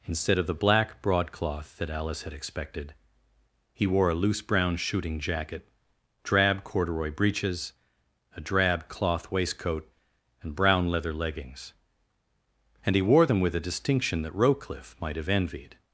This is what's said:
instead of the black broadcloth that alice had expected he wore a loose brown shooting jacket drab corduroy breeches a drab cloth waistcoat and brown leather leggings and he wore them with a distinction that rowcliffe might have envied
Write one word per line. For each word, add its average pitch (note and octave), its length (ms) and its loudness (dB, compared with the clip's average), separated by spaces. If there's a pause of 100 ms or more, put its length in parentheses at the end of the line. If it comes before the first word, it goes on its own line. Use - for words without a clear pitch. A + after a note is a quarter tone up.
instead F#2 340 0
of E2+ 80 -2
the F2 80 -2
black G#2 460 2
broadcloth E2+ 760 -2
that D#2 140 -4
alice D#2 320 -4
had D2+ 100 -8
expected D2 640 -10 (760)
he - 120 0
wore F#2 240 4
a E2 60 0
loose G#2 260 0
brown F2+ 340 0
shooting E2 440 -4
jacket D#2+ 500 -6 (540)
drab G2 400 4
corduroy E2 480 -2
breeches G2 640 -2 (600)
a - 60 -10
drab F2+ 460 2
cloth E2+ 440 -2
waistcoat F2 560 -2 (540)
and D2+ 140 -8
brown F#2 320 4
leather E2+ 260 -2
leggings D#2 600 -8 (1080)
and G2 120 0
he G2 60 4
wore C#3+ 260 6
them G#2+ 160 2
with F2 120 2
a E2+ 60 0
distinction F2 640 -2
that D#2+ 120 -8
rowcliffe A2 680 0
might D#2 180 -4
have D#2 100 -6
envied F#2 480 -2 (180)